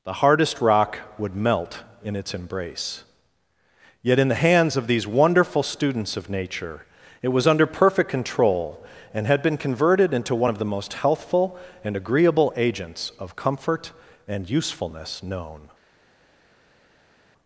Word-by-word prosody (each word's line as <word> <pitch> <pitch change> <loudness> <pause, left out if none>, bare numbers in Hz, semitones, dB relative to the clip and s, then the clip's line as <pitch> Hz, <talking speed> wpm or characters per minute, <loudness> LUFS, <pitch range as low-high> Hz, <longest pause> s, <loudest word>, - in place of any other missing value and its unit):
The 95 - -8
hardest 145 +7 +3
rock 105 -2 +4 0.2
would 105 -3 -6
melt 105 -4 -1 0.2
in 105 -1 -6
its 100 0 -6
embrace; 90 -2 -7 1.0
yet, 125 +1 +3
in 135 0 +4
the - - 0
hands 165 -4 +5
of 130 -4 -2
these 115 -4 +1
wonderful 155 +7 +4
students 135 -8 -3
of 95 -4 -8
Nature, 95 -2 -7 0.3
it 125 - -4
was 130 0 +2
under 155 -1 +6
perfect 190 +2 +3
control 90 - -1 0.3
and 110 0 -4
had 140 +1 +3
been 160 -2 +1
converted 160 +7 +3
into 125 0 -2
one 120 +1 +2
of 115 -4 -1
the 110 - -4
most 100 -1 -5
healthful 180 +6 0 0.3
and 105 -1 -4
agreeable 150 - +3
agents 100 -9 -3
of - - -13
comfort 150 +5 -3 0.3
and 100 -3 -7
usefulness 90 - -4
known. 80 -5 -11
120 Hz, 140 wpm, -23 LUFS, 100-155 Hz, 1.0 s, under